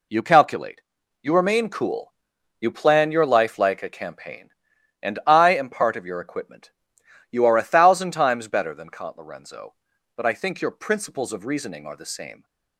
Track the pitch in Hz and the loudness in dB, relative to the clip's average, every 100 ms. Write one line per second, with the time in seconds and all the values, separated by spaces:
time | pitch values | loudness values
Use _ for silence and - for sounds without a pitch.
0 | _ 107 110 160 135 92 52 - _ _ | _ -6 6 6 6 -2 -10 -16 _ _
1 | _ _ 135 175 185 220 220 - 104 73 | _ _ 0 0 2 -2 -4 -6 -6 -6
2 | - _ _ _ _ _ 113 - 156 151 | -10 _ _ _ _ _ -8 0 2 4
3 | 156 160 147 117 113 - 98 95 95 - | 2 0 2 2 2 0 0 0 -10 -12
4 | 92 82 - 113 95 _ _ _ _ _ | -14 -12 -20 -20 _ _ _ _ _ _
5 | 101 104 - 156 175 175 127 - 120 110 | -8 -4 2 4 4 2 -6 -2 -2 -2
6 | 90 87 85 98 - 60 _ _ _ _ | -10 -10 -8 -12 -12 -20 _ _ _ _
7 | _ - _ 120 120 113 107 165 175 180 | _ -20 _ 2 4 4 2 6 6 6
8 | 185 160 139 120 110 110 82 73 82 - | -2 -2 -2 -2 -4 -4 -4 -10 -18 -14
9 | 87 - 78 69 69 58 50 _ _ _ | -14 -14 -18 -20 -18 -20 -20 _ _ _
10 | _ - 117 110 190 170 143 - - 214 | _ -4 -4 -4 -8 -6 -8 -8 -6 -6
11 | - - 120 101 110 147 110 76 73 73 | -6 -10 -8 -8 -8 -8 -8 -14 -14 -16
12 | 80 - 73 52 _ _ _ | -14 -14 -14 -18 _ _ _